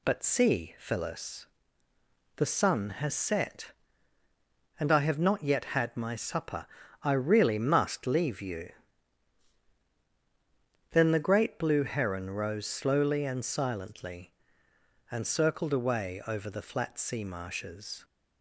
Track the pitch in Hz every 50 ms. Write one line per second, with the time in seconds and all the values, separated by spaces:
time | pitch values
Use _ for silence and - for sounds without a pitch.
0 | _ - 127 - - - - - 247 226 127 87 80 - - - - - 117 92
1 | 82 82 82 - - - - - - _ _ _ _ _ _ _ _ _ _ _
2 | _ _ _ _ _ _ _ - 151 - - - - 196 165 110 98 104 98 -
3 | 143 147 - - - - 214 190 147 - - - - - - _ _ _ _ _
4 | _ _ _ _ _ _ _ _ _ _ _ _ _ _ _ - 151 147 156 147
5 | 139 156 147 147 170 190 208 190 151 139 143 127 - - - 139 120 117 - 123
6 | 117 113 120 110 - - - 165 - - - 85 - _ - - - - - _
7 | - 147 139 135 127 147 208 226 180 117 107 107 113 135 170 147 107 - - -
8 | - 127 131 165 180 135 101 - 104 95 85 82 87 - - _ _ _ _ _
9 | _ _ _ _ _ _ _ _ _ _ _ _ _ _ _ _ _ _ _ _
10 | _ _ _ _ _ _ _ _ _ _ _ _ _ _ _ _ _ _ - 165
11 | 165 160 160 160 151 190 190 214 226 226 - - 165 156 151 147 139 135 - 147
12 | 131 104 95 95 95 95 95 104 107 107 107 107 101 - - - - 139 135 143
13 | 143 143 147 147 143 135 127 127 117 - - - 139 127 120 98 92 104 107 -
14 | - 90 90 87 92 - _ _ _ _ _ _ _ _ _ _ _ _ _ _
15 | _ _ 120 117 110 - - - 156 160 151 - 170 151 143 127 120 127 123 113
16 | 98 92 90 98 - - 110 104 98 104 95 107 - - - 127 123 - - -
17 | - - 131 113 104 95 90 87 87 90 - - - - 82 98 104 - - -
18 | - _ _ _ _ _ _ _